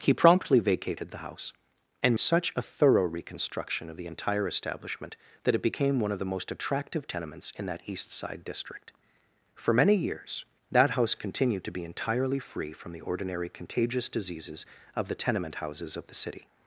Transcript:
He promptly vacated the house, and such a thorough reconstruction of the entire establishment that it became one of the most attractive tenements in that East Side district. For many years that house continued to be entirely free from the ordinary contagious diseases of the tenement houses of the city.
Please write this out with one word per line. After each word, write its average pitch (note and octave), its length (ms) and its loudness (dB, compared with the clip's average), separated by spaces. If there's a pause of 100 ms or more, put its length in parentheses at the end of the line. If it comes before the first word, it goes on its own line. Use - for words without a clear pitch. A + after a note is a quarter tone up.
He C3 140 4
promptly E3 440 8
vacated F#2 520 0
the E2+ 80 -10
house, D#2 340 -10 (480)
and B2 160 4
such - 380 2
a B2 60 0
thorough A#2 420 4
reconstruction E2 840 -6
of D#2+ 100 -10
the F2 100 -8
entire G2+ 400 -2
establishment - 680 -6 (280)
that A#2 100 4
it A2+ 80 2
became C#3 380 2
one G#2 120 2
of G2 60 0
the F#2+ 80 -2
most F#2+ 240 -2
attractive C#3 560 -4
tenements D#2+ 500 -6
in G2+ 100 -6
that F2 200 -4
East - 280 -6
Side F2 320 -6
district. - 480 -10 (600)
For - 200 0
many D#3 220 6
years G#2 500 -4 (260)
that B2+ 200 6
house A#2+ 220 2
continued G#2+ 500 0
to G2+ 80 -6
be F2 140 -6
entirely B2+ 540 -2
free D#2+ 340 -6
from - 200 -10
the E2 80 -10
ordinary F2+ 460 -2
contagious A#2+ 600 -2
diseases E2 560 -4 (300)
of G#2 120 -2
the G2 60 -4
tenement F2+ 420 -2
houses D#2 400 -8
of E2+ 120 -10
the - 80 -14
city. - 320 -6 (200)